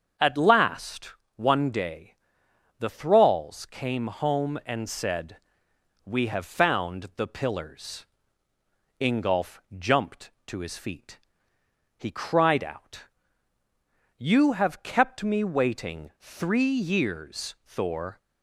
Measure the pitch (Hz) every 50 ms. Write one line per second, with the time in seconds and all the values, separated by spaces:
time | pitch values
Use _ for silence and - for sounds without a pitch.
0 | _ _ _ _ 151 143 135 143 151 202 233 226 160 90 82 - - - - -
1 | - - - _ _ _ _ - 110 131 135 139 143 139 113 110 90 85 80 78
2 | 87 - _ _ _ _ _ _ _ _ _ _ _ _ _ _ 113 107 - -
3 | - 151 196 226 214 139 95 82 76 76 - - - - - - 139 127 127 127
4 | 117 110 107 - 151 147 143 143 143 143 147 - _ - 120 113 110 107 - -
5 | - 101 87 85 82 80 92 _ _ _ _ _ _ _ _ _ _ _ _ _
6 | _ 98 107 127 123 110 104 98 87 - - - 170 175 135 101 90 87 90 95
7 | 92 - _ - 110 - - - 139 127 107 90 78 73 - - - - - -
8 | - _ _ _ _ _ _ _ _ _ _ _ _ _ _ _ _ _ _ _
9 | 135 127 120 113 95 98 92 90 87 - - - _ _ 98 92 87 107 135 139
10 | 104 85 - _ - - _ _ _ - - 95 87 82 - - - 113 87 71
11 | _ - - _ _ _ _ _ _ _ _ _ _ _ _ _ _ _ _ _
12 | - 110 - - - - - 170 165 160 156 127 - 78 76 - _ _ - -
13 | - _ _ _ _ _ _ _ _ _ _ _ _ _ _ _ _ _ _ _
14 | _ _ _ _ 120 151 214 269 294 294 240 180 202 180 - - _ - - 226
15 | 262 - - - 208 214 208 214 208 190 151 139 127 127 117 - - 90 82 80
16 | 76 76 _ _ - - - - 175 170 208 247 262 269 269 254 196 156 196 196
17 | 139 104 85 80 78 - - - - - - _ _ _ - - 98 87 82 80
18 | 85 92 101 _ _ _ _ _